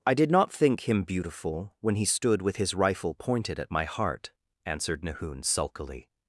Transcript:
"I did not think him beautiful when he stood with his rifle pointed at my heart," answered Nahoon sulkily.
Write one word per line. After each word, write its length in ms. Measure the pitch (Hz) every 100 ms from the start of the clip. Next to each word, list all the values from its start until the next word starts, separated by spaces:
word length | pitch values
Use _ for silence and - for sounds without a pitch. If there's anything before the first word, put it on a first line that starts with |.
"I 100 | -
did 160 | 131 156
not 200 | 180 -
think 380 | - 147 117 -
him 140 | 107
beautiful 720 | 87 92 85 - 85 80 101 _
when 140 | 110
he 120 | 104
stood 360 | 101 - 123 104
with 140 | 95
his 180 | 95 95
rifle 400 | 90 95 95 87
pointed 460 | 76 - 123 104 85
at 120 | 69
my 140 | 78
heart," 480 | 80 - 101 60 - _ _ _
answered 400 | - 78 - 78
Nahoon 400 | 80 73 82 67
sulkily. 640 | - - 73 - 71 64 - _